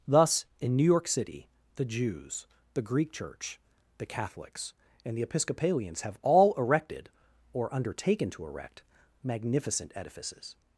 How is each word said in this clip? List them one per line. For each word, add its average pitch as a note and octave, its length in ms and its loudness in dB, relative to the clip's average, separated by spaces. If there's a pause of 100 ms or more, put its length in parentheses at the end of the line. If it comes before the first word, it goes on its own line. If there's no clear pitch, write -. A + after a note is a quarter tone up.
Thus, D#3 380 6 (140)
in B2 160 0
New C3+ 80 4
York E3+ 240 4
city, E2 400 -4 (280)
the C#3 100 -4
Jews, A2+ 640 -6 (280)
the B2+ 80 -2
Greek C3 300 -2
Church, - 460 -12 (400)
the A2+ 80 -8
Catholics, - 680 -8 (320)
and A2+ 120 -4
the A#2 60 -2
Episcopalians C#3+ 800 -2
have G2 200 -8
all F#3 320 8
erected, B2+ 560 0 (420)
or A#2+ 200 -2
undertaken C3 580 -2
to F2 140 -12
erect, C#2+ 380 -12 (400)
magnificent A#2 720 -2
edifices. - 600 -12 (240)